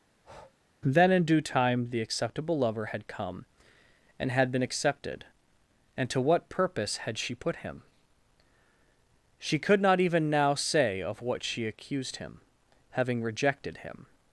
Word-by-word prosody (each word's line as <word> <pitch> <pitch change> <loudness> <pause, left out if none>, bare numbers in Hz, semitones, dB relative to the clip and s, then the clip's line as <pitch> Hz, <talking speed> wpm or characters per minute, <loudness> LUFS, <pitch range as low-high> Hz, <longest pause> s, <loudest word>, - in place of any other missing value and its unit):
Then 175 +7 +6
in 185 -2 +5
due 160 -1 +4
time 125 -4 +1
the 115 -2 -1
acceptable 145 +9 -3
lover 110 -4 -1
had 110 -2 -8
come, - - -9 0.7
and 130 - -2
had 130 0 +2
been 130 -1 0
accepted. 125 - -2 0.7
And 130 -2 -2
to 130 - 0
what 165 +6 +2
purpose 180 - -1
had 115 -1 -7
she 125 - -3
put 165 +7 -5
him? - - -12 1.5
She 155 - -1
could 200 +8 +4
not 190 -2 +5
even 170 -4 +3
now 145 -1 +4
say 140 - +2
of 105 +4 -7
what 125 +1 -4
she 115 -2 -3
accused 130 +5 -6
him, - - -14 0.5
having 125 -2 -1
rejected 135 +5 -2
him. - - -15
130 Hz, 145 wpm, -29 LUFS, 120-155 Hz, 1.5 s, Then